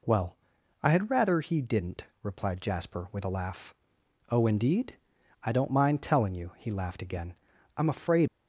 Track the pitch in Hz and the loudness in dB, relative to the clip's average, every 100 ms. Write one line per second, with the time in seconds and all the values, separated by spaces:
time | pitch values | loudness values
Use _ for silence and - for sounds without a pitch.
0 | - 107 87 _ _ _ _ _ 143 170 | 2 0 0 _ _ _ _ _ 4 4
1 | 214 262 202 170 - 160 120 110 87 - | 4 2 4 2 2 -2 2 0 0 -8
2 | - _ 104 - 101 92 - 87 - 90 | -16 _ -10 -4 -4 -2 -2 -4 -4 -8
3 | 90 101 95 92 92 - - _ _ _ | -6 -6 -4 -4 -4 -8 -16 _ _ _
4 | _ _ _ 120 113 107 120 190 254 - | _ _ _ 2 4 4 2 0 -2 -12
5 | _ _ _ _ - 120 139 135 143 147 | _ _ _ _ -2 0 2 2 2 2
6 | - 143 104 90 85 - 120 98 90 - | 2 2 2 -2 -8 -8 -6 -4 -4 -6
7 | 90 87 87 - _ _ _ - 156 - | -8 -6 -8 -12 _ _ _ -2 -2 0
8 | - 170 156 _ | 0 2 2 _